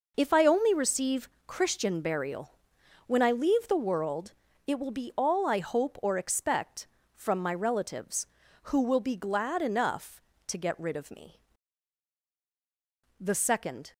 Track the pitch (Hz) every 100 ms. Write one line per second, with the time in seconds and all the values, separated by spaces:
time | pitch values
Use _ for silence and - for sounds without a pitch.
0 | _ - 277 320 311 359 440 339 254 -
1 | 262 262 - _ - - 359 - 202 170
2 | 160 156 135 143 156 _ _ _ _ -
3 | - 247 240 240 320 466 - 370 202 170
4 | 156 147 190 _ _ _ - 277 269 240
5 | 240 - 277 370 359 208 165 233 277 -
6 | 202 185 - - - 202 - - - _
7 | _ _ - 185 180 175 220 233 - 131
8 | - - - _ _ _ - 285 240 262
9 | 233 208 202 202 233 349 285 208 208 -
10 | - - _ _ - 185 170 - 165 151
11 | - - - _ _ _ _ _ _ _
12 | _ _ _ _ _ _ _ _ _ _
13 | _ _ 190 190 - 226 165 120 -